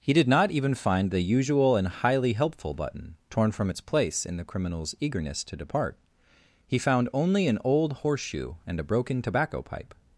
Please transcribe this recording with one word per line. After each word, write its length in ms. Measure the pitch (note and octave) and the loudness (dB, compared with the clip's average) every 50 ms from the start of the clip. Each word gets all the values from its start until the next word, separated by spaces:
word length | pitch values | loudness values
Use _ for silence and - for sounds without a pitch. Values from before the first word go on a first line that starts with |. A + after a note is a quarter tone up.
| _ | _
He 100 | - C#3 | 4 4
did 140 | E3 D#3 | 4 6
not 220 | B2 C3 D#3 G3 G3+ | 6 4 4 4 2
even 240 | - D3 C3+ C#3 C3 | 0 0 0 0 -2
find 380 | - - G#2+ F#2 F#2 G2 F#2+ | 0 2 2 2 2 2 2
the 100 | F2+ F#2 | 0 0
usual 540 | F2+ F2+ A2+ C3 C3+ C3+ D3 C#3+ C3+ C3 B2 | 2 2 2 2 2 2 2 4 4 4 4
and 120 | G2+ F#2 | 2 2
highly 460 | F2 F2 - - B2 C3+ C3+ B2+ B2+ A2 | -2 -2 0 0 2 2 2 2 0 0
helpful 400 | A2 D3 E3 - - - D#2 C#2+ | 0 0 -2 -2 -6 -8 -8 -4
button, 440 | D#2 D2+ C2+ - - C#2+ - - _ _ _ | -4 -6 -6 -6 -12 -14 -14 -18 _ _ _
torn 220 | - A2+ A2 A2 | 0 2 2 2
from 180 | G#2 - G#2+ | 2 0 -2
its 140 | F#2+ F2 - | -2 -2 -6
place 440 | _ - - D3+ B2 D#2+ - - - | _ 0 0 2 2 2 -2 -4 -6
in 120 | - F2 | -4 -6
the 80 | F2 E2 | -6 -8
criminal's 500 | - - G2 F#2 F2 E2+ E2 D#2+ - - _ | -6 -4 -4 -2 -2 -2 -4 -6 -8 -6 _
eagerness 420 | C#3 D3 C#3 F2+ D#2 C#2+ C#2 - - | -4 -2 -2 -2 -4 -4 -6 -8 -8
to 140 | - - | -10 -10
depart. 400 | D2+ E2 - - D#3 C3 E2+ - _ _ _ _ _ _ _ _ _ _ _ _ _ _ | -10 -10 -4 -2 -2 -2 -2 -6 _ _ _ _ _ _ _ _ _ _ _ _ _ _
He 140 | _ C3 B2 | _ -2 0
found 300 | - C#3+ C3 B2 B2 A#2+ - | 2 2 2 2 2 0 0
only 360 | C3+ D#3+ F3+ G3 G3+ F#3 D3 | 0 2 2 2 2 2 2
an 100 | A2 G2 - | 0 2 2
old 280 | B2+ C#3 D3+ D#3+ D3+ C3+ | 2 4 4 2 0 -2
horseshoe 600 | - - D3 D3 C3 - - - D2+ B1+ A#1+ E2 - _ | -2 -2 -2 -2 -2 -4 -6 -6 -6 -6 -6 -10 -12 _
and 140 | - F2+ D#2+ | -6 -6 -6
a 60 | D2+ | -2
broken 360 | D2 G#2 A#2+ B2 - C3+ B2+ | 0 0 0 0 0 -2 -2
tobacco 400 | A#2 A2+ F2+ B2+ D#3 - - C2 | -2 0 0 0 0 0 -4 -8
pipe. 320 | - - - - - - - _ _ _ _ | -8 -8 -12 -12 -12 -16 -20 _ _ _ _